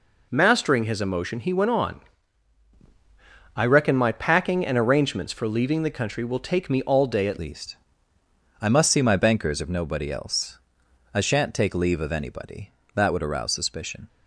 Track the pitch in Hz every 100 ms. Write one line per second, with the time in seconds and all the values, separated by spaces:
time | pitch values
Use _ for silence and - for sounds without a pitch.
0 | _ _ _ 127 190 233 - 127 110 104
1 | 98 90 90 117 135 185 208 226 92 -
2 | - _ _ _ _ _ _ _ - _
3 | _ _ - - - - 120 143 151 131
4 | 120 - - 170 180 185 180 123 113 143
5 | 143 98 - - 110 113 127 160 156 -
6 | 110 - 120 123 - 180 - 135 135 135
7 | 135 113 98 - 78 73 - - _ _
8 | _ _ _ _ _ _ 107 131 160 147
9 | 123 95 113 110 78 73 78 87 78 78
10 | 71 65 - - - - _ _ _ _
11 | _ 104 - 143 147 - 101 90 87 82
12 | 76 78 69 - - - 104 _ _ -
13 | 98 85 76 71 55 - 87 80 73 -
14 | - _